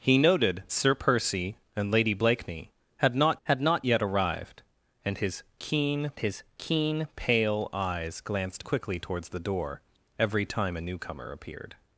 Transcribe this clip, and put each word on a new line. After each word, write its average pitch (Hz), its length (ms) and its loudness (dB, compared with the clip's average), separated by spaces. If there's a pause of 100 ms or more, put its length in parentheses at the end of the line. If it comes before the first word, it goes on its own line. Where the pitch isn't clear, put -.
He 131 140 6
noted 131 540 4
Sir 135 220 2
Percy 107 640 0 (180)
and 101 160 0
Lady 110 220 4
Blakeney 101 580 0 (260)
had 123 160 4
not 147 300 2
had 131 140 2
not 160 260 2
yet 117 180 4
arrived, 95 600 -2 (420)
and 101 120 -2
his 98 260 -4 (160)
keen 147 600 -2
his - 240 -4 (160)
keen, 156 580 -2
pale 107 560 2
eyes 85 480 -4
glanced 95 440 -4
quickly 104 340 -2
towards 87 320 -6
the 90 100 -6
door 85 420 -4 (360)
every 107 260 0
time 98 320 -2
a 80 60 -4
newcomer 82 500 -8
appeared. - 440 -12 (220)